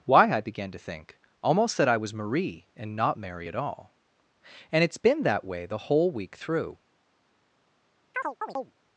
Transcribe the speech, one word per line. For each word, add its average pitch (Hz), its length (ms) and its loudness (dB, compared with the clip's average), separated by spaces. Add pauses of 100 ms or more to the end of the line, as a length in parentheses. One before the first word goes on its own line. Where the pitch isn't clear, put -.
Why, 185 260 8
I 113 100 0
began 101 300 -8
to 90 80 -14
think 78 380 -14 (260)
almost 190 340 0
that 147 100 4
I 117 100 4
was 107 160 -6
Marie, 107 520 -4 (100)
and 107 200 -10
not 117 220 0
Mary 87 320 -10
at 85 80 -10
all. 131 380 -8 (800)
And 160 100 4
it's 170 140 0
been 302 260 2
that 110 220 2
way 90 220 -8
the 104 120 -6
whole 165 320 2
week 104 260 -8
through. 156 420 -4 (2250)